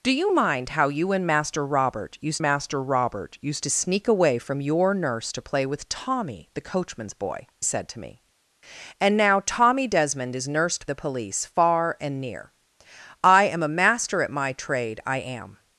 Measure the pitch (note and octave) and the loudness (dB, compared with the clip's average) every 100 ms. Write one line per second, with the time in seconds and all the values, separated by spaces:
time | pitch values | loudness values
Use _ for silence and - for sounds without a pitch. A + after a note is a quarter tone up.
0 | B3 C4 G4 F4 G3+ C3+ B2+ D#3 C#3+ C#3+ | 0 0 2 2 2 0 -2 0 0 2
1 | F#3 G3 F3 D3+ D3+ D#3+ C#3+ C#3 C3 A2+ | 0 0 2 0 0 -4 0 2 2 -2
2 | F#2 - D3+ D3+ D3+ C#3+ - C#3+ C3 B2+ | -10 -6 -6 -2 0 0 -2 -4 0 2
3 | A#2+ G#2 D#2+ - C#3 D3 C#3+ - - G3 | 2 -2 -10 -8 -6 -6 -4 -2 0 0
4 | - G#3 E3 A#2+ - C#3 C#3+ D#3+ F#3+ G3 | 2 4 4 2 -2 -4 0 2 2 2
5 | D3+ A2+ - - - C#3 C3+ C#3+ - - | -2 -2 -6 -10 -4 -2 -2 -4 -8 -10
6 | - B3+ E3+ F#2+ - - - F#3 F3 - | -4 -4 -4 -10 -10 -12 -4 -4 -4 -8
7 | G#2 - F#2+ - - _ - A#2 F#2 A#2 | -12 -6 -6 -6 -12 _ -4 -4 -6 -12
8 | C2+ - _ _ _ _ - - - - | -14 -16 _ _ _ _ -20 -20 -20 0
9 | G3+ G#3 G#3 G3 - - A#3+ C4+ B3+ F#3+ | 2 4 4 4 0 4 4 4 2 2
10 | D3+ C3+ B2+ B2+ C3 D3+ E3+ - - C#3 | 2 -2 -6 -6 -2 0 0 -2 -6 -6
11 | D3+ C3 G2+ - - - E3+ E3 E3 - | -4 -6 -6 -6 -4 2 4 4 0 -2
12 | D3 C#3 B2+ D#2+ G#1 _ _ _ - - | -6 -6 -8 -10 -14 _ _ _ -20 -20
13 | - - F#3 F#3+ G#3 E3+ D3+ E3 G3 A#3 | -20 2 6 8 6 0 -2 2 2 2
14 | - F#3 C3 C#3 C3+ C3 - C3+ A#2 A2 | -2 -2 0 -2 -4 -6 -4 -2 -2 -6
15 | - C3+ A2 B2 G2 G#2 _ | -4 -4 -6 -12 -14 -20 _